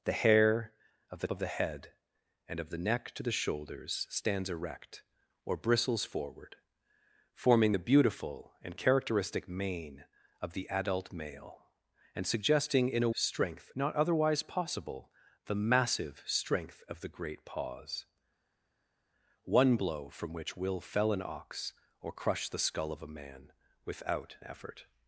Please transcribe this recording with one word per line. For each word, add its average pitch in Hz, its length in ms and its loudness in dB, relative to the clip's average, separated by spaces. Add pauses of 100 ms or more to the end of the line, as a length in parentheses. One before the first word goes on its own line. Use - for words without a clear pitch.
The 101 100 0
hair 110 600 4 (380)
of 87 80 -12
the 92 120 -2
of 95 80 -4
the 95 120 -4
head 76 400 -4 (560)
and 85 120 -4
of 78 100 -6
the 85 80 -6
neck 107 380 -2
to - 80 -8
the 120 80 0
shoulders 76 800 -4
stands 98 400 -2
erect 82 540 -8 (400)
or 92 140 -2
bristles 117 480 2
forward, 71 500 -8 (800)
forming 113 400 6
the 95 80 2
beautiful 101 800 2
and 92 160 -10
characteristic 117 720 2
mane 90 560 -6 (380)
of 87 120 -8
the - 160 -8
adult 95 420 -2
male 76 580 -10 (440)
and 92 140 -4
suggesting 127 600 2
in 120 140 2
a 117 120 4
strength - 600 -2
not 143 220 -2
otherwise 156 460 2
possible 78 680 -6 (340)
the 104 100 -2
massive 104 720 2
strength - 640 -4
of 87 100 -10
the 92 80 -8
great 80 380 -8
paws, 65 580 -8 (1400)
one 120 340 6
blow 78 320 -2
from 82 240 -8
which 82 240 -8
will 92 240 -2
fell 107 320 2
an 95 80 0
ox - 500 -8 (300)
or 87 100 -8
crush - 380 -2
the - 100 -6
skull 78 320 -2
of 78 100 -6
a 76 60 -10
man 69 460 -14 (320)
without 85 580 -6
effort. - 400 -14 (240)